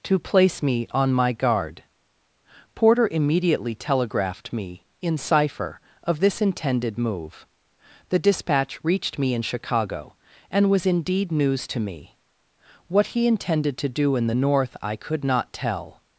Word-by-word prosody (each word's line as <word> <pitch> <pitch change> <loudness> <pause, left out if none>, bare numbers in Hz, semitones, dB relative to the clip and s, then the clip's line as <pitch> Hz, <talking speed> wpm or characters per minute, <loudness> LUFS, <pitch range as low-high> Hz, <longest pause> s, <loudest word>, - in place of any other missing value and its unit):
To 190 - +2
place 185 -1 +3
me 120 -4 0
on 135 0 +2
my 125 -1 +3
guard, 110 -10 -1 0.9
Porter 230 +1 +5
immediately 160 - +1
telegraphed 110 -5 -2
me, 95 -6 -7 0.2
in 170 -3 -1
cipher, 150 0 0 0.2
of 170 -3 -1
this 200 +2 +3
intended 130 - -1
move. 100 -10 -5 0.6
The 180 - +2
dispatch 150 -9 +1
reached 175 -1 -1
me 130 -3 +1
in 115 - -2
Chicago, 115 - -3 0.3
and 200 +1 +3
was 195 -1 +2
indeed 185 +1 0
news 140 -4 +1
to 125 - -4
me. 95 -9 -8 0.7
What 205 +4 +3
he 235 0 0
intended 155 - 0
to 140 - -2
do 140 +1 +1
in 120 -2 0
the 115 0 0
North 135 0 +1
I 105 +1 -4
could 155 +5 -5
not 130 -2 0
tell. - - -6
140 Hz, 150 wpm, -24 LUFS, 120-175 Hz, 0.9 s, Porter